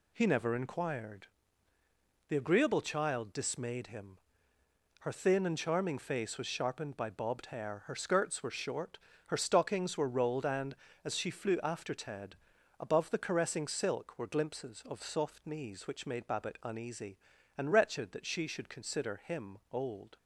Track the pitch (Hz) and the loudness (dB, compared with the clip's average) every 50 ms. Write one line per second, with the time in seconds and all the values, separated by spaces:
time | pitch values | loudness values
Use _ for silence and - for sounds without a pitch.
0 | _ _ _ - 233 208 147 117 107 117 117 123 131 - - 170 175 165 151 123 | _ _ _ 2 4 6 6 4 4 2 2 0 -2 -4 -4 -4 -2 -2 -2 -4
1 | 110 107 104 98 - _ _ _ _ _ _ _ _ _ _ _ _ _ _ _ | -6 -10 -12 -14 -18 _ _ _ _ _ _ _ _ _ _ _ _ _ _ _
2 | _ _ _ _ _ _ 160 143 123 - 175 226 302 269 214 156 - - - 151 | _ _ _ _ _ _ 0 0 4 6 6 8 8 6 4 2 2 0 -2 0
3 | 151 151 135 120 113 101 - 139 - - - - 120 120 120 123 120 - 127 110 | 0 2 0 0 -4 -4 -6 -4 -2 -2 -2 -2 -4 -4 -4 -4 -6 -8 -10 -12
4 | 98 98 95 - _ _ _ _ _ _ _ _ _ _ _ _ _ _ _ _ | -12 -12 -18 -20 _ _ _ _ _ _ _ _ _ _ _ _ _ _ _ _
5 | - 151 131 - - 190 185 196 190 175 160 120 - 165 160 180 196 180 143 127 | -6 -6 -6 2 4 6 6 6 4 2 0 0 0 2 2 2 2 0 -2 -2
6 | - - 143 123 110 104 - - - - - - 127 127 - - 156 143 131 - | -2 -2 -2 -2 -2 -2 -4 -6 -4 -4 -2 0 0 0 0 -2 -8 -8 -4 -4
7 | 117 110 95 - 117 113 123 120 - - 147 120 107 104 104 104 - - - - | -4 -4 -2 -2 0 0 0 -2 -4 -10 -6 -6 -4 -4 -6 -6 -8 -10 -8 -8
8 | - - 185 190 - - - - - 120 - - - 139 127 143 175 - - - | 0 4 4 4 4 2 -4 -6 -6 -6 -6 -4 -4 -4 -2 -4 -4 -6 -10 -20
9 | - - - - _ - - 143 - - - 180 165 - 208 190 180 - - - | -20 -20 -20 -20 _ -4 -2 -2 2 6 6 6 6 6 0 0 0 -2 0 0
10 | 147 131 123 131 123 120 123 135 135 147 135 135 135 139 135 _ - - - _ | 0 2 4 4 4 4 4 2 0 0 0 0 -2 -4 -8 _ -18 -20 -20 _
11 | _ 151 - - - 185 - - - 196 180 - - 156 165 - - - 135 - | _ -4 -4 -2 -2 -2 -4 -2 2 2 2 2 2 -2 -2 -2 -4 -6 -6 -6
12 | - - 107 98 101 92 - - - _ _ _ _ _ _ _ - - 156 160 | -6 -8 -6 -8 -8 -10 -12 -18 -20 _ _ _ _ _ _ _ 2 6 6 6
13 | 156 - - - - - 180 170 165 - - 170 151 - - - - 190 135 113 | 6 4 -2 -2 0 2 4 4 4 4 2 -2 -2 -2 -2 0 2 2 2 2
14 | - - - - 120 104 - 151 151 156 - - - 123 107 - - - 143 - | -2 -10 -6 -8 -6 0 2 2 2 2 -2 -10 -12 -12 -14 -14 -8 -8 -8 -8
15 | - - - 160 151 143 - - _ 160 151 156 139 110 98 90 - - 139 - | -8 -2 0 0 0 0 -4 -14 _ -8 -6 -4 -6 -6 -8 -8 -8 -8 -8 -6
16 | - 143 123 120 110 - 120 107 - 110 - - - 120 110 113 117 120 117 - | -4 -4 -4 -4 -2 0 -2 -2 -2 -4 -8 -6 -6 -6 -4 -4 -6 -8 -8 -8
17 | 110 101 95 _ _ _ - _ _ _ _ - 139 147 185 220 - - - - | -10 -10 -10 _ _ _ -20 _ _ _ _ -4 0 6 6 6 6 4 -2 -6
18 | 117 92 - - - - - 180 160 151 - - - - - 135 - - - 156 | -6 -6 -8 -8 -6 -4 -4 -4 -4 -4 -4 -8 -8 -10 -12 -12 -10 -4 -2 -2
19 | 135 113 101 - - - 175 151 107 98 98 101 _ _ - 123 135 127 107 98 | -2 -2 -4 -6 -6 -6 -6 -6 -6 -10 -12 -16 _ _ -4 -2 -2 -2 -4 -8
20 | 101 110 - _ _ | -12 -16 -20 _ _